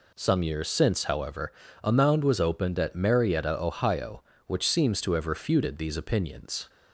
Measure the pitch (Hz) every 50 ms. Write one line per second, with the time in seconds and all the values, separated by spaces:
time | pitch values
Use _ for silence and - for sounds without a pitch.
0 | _ _ _ - - - 98 92 85 80 78 76 80 - - - 151 117 90 -
1 | - - 71 76 71 73 73 - 76 - _ - - - - - - 107 113 127
2 | 139 147 151 156 143 139 127 98 85 82 82 - 95 90 90 90 82 - - 87
3 | 92 104 120 123 120 104 85 78 78 82 80 - 85 85 - - - 113 92 71
4 | 62 57 55 - _ _ _ _ _ - 95 90 - - - 175 156 120 104 -
5 | - 98 85 82 78 80 78 - - - 160 151 110 71 71 73 80 78 76 80
6 | - - 113 107 90 71 62 67 67 - - - - - _ _ _ _